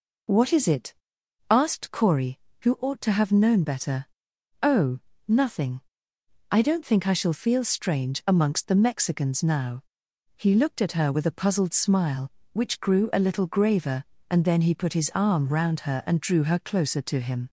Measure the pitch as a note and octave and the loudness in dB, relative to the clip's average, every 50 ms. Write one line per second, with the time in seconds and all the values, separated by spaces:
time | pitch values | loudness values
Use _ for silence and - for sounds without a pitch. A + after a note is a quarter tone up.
0 | _ _ _ _ _ - G3 G#3+ B3+ - E4+ D#4 B3 F3+ D3+ B2+ _ - _ _ | _ _ _ _ _ 0 2 2 2 4 2 2 2 2 0 0 _ -14 _ _
1 | _ _ _ _ _ _ _ _ _ _ A3 B3 D4 D#4+ - - - - - - | _ _ _ _ _ _ _ _ _ _ 2 2 4 0 -4 -8 -10 -12 -2 0
2 | A#3 G3 D#3+ C3+ C3 B2+ C3 _ _ - _ _ - A#3 B3+ - - C4+ C#4 - | 2 2 2 2 -2 -4 -8 _ _ -20 _ _ -2 -2 -2 0 -4 -6 -6 -2
3 | - A3 G3 G#3 G#3+ G3 G3+ G3+ G#3+ A3+ A#3 G3+ D#3 D3 C3+ C3+ - C#3+ C3+ C3 | -2 -2 0 0 2 2 4 4 4 4 2 2 0 0 -4 -4 -4 -4 -4 -4
4 | C#3 _ _ _ _ _ _ _ _ _ _ _ - D4 C#4+ A3 D3 B2+ B2+ B2+ | -6 _ _ _ _ _ _ _ _ _ _ _ 0 2 2 2 2 0 -2 -6
5 | _ - - _ _ - A3 B3 C#4 A#3 - - C#3+ B2+ B2+ C3 _ _ _ _ | _ -20 -20 _ _ 0 0 2 2 0 -2 -4 -4 -4 -6 -8 _ _ _ _
6 | _ _ _ _ _ _ _ _ _ _ - A3 A3+ C#4+ D#4+ E4+ D4+ - A3+ G3 | _ _ _ _ _ _ _ _ _ _ 0 2 2 2 0 -2 0 0 0 2
7 | - G3 F#3 - - F3 D#3 - - A#3 A#3+ B3+ A#3+ - - - - F#3+ D#3 C3+ | 2 0 -2 0 0 -2 -2 -2 0 0 0 0 0 -2 -4 -4 -2 -2 -2 -2
8 | C3 B2+ C3+ - _ - F#3+ F3 D#3 C#3+ C#3+ - - - F#3+ G3 G#3+ A#3+ A#3 - | -2 -4 -6 -4 _ 0 2 2 2 2 0 -4 -2 0 2 2 2 2 0 -2
9 | - - D#3 - C#3+ C3+ C3 - - D#3+ D#3 C#3+ B2+ B2 B2 C3 _ _ _ _ | -4 -4 -2 -2 -4 -2 -2 -2 -2 0 -2 -2 -4 -6 -8 -10 _ _ _ _
10 | _ _ _ _ _ _ _ _ - G3+ G3 A3 C#4+ D#4 _ - G#3 E3+ - E3 | _ _ _ _ _ _ _ _ 0 2 4 4 2 0 _ -4 -4 -2 0 0
11 | D#3 C#3+ C3+ D3+ D3+ E3 - - F3+ G3+ F#3+ G3+ F#3+ E3+ - - - - G3 F#3+ | 0 0 0 0 -2 -2 -4 -2 -2 -2 0 0 0 0 0 0 2 2 2 2
12 | F3 D3+ C3+ C3+ C3+ C3+ - - - _ _ G#3 A#3+ - - - - G3 F#3+ F#3+ | 2 0 -2 -4 -6 -8 -12 -20 -20 _ _ -6 -4 -4 -6 -4 0 2 2 2
13 | G#3+ G#3+ - G3 F#3+ F#3+ F3+ - F#3+ E3+ - G3+ G3+ A3 G#3+ F#3 - C#3+ C3 C3 | 2 0 0 0 0 0 0 -2 -4 -2 0 0 2 2 2 0 0 -2 -4 -4
14 | - _ - - _ _ F3+ F3 D#3+ F3 E3+ E3+ E3 E3+ E3 - - E3 - E3 | -8 _ -20 -20 _ _ 0 2 2 2 2 2 2 2 0 0 -2 -2 -2 -2
15 | D#3 - - F#3 G3+ G#3+ F#3+ D3+ C#3+ C3 D3 D#3 E3 E3 D#3+ D3+ - C#3+ C3+ C3 | -2 -2 -2 -2 0 0 2 0 0 0 0 0 0 -2 -2 -4 -4 -4 -4 -4
16 | - - F3 D#3 - - F3+ D#3+ D3 D3+ F3 F3 _ - - F#3+ D#3 - - D3+ | -2 -2 -2 -2 0 0 0 0 2 0 -2 -2 _ -2 -2 -2 0 0 -2 -4
17 | C#3 - D3+ C3+ B2 B2 B2+ B2 B2 - | -4 -2 -4 -4 -2 -4 -6 -6 -6 -6